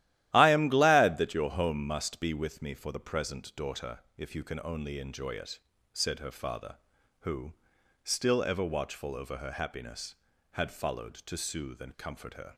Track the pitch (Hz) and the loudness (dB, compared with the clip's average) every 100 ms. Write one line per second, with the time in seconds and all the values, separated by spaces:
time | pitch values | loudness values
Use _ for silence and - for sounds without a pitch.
0 | _ _ _ 117 156 151 151 131 156 151 | _ _ _ 8 10 8 6 6 8 10
1 | 104 80 85 82 73 82 87 73 71 76 | 8 4 0 2 0 2 0 0 -2 -2
2 | - - 82 76 78 - 76 69 - 73 | -4 -4 -2 -2 -4 -4 -10 -8 -8 -8
3 | - 80 73 67 - - 71 65 60 58 | -4 -4 -4 -8 -12 -6 -6 -4 -8 -12
4 | _ - 78 76 73 80 82 80 73 71 | _ -12 -8 -8 -8 -8 -6 -6 -6 -6
5 | 67 65 67 55 - - _ _ _ - | -8 -8 -6 -6 -10 -14 _ _ _ -4
6 | - 69 67 - 69 58 52 - _ _ | -4 -2 -8 -8 -6 -6 -10 -16 _ _
7 | _ _ - 69 69 - _ _ _ _ | _ _ -6 -4 -6 -14 _ _ _ _
8 | - - 123 123 - 92 87 73 67 - | -6 0 2 2 2 0 0 -2 -4 -6
9 | 73 65 67 67 67 67 78 65 60 58 | -6 -6 -8 -8 -6 -6 -6 -6 -12 -12
10 | - - _ _ _ - 78 - 78 62 | -12 -14 _ _ _ -4 -4 -2 -4 -4
11 | 57 - - 85 - 80 69 64 65 - | -10 -14 -10 -8 -6 -6 -8 -10 -14 -10
12 | 82 71 64 - 50 | -12 -10 -14 -14 -16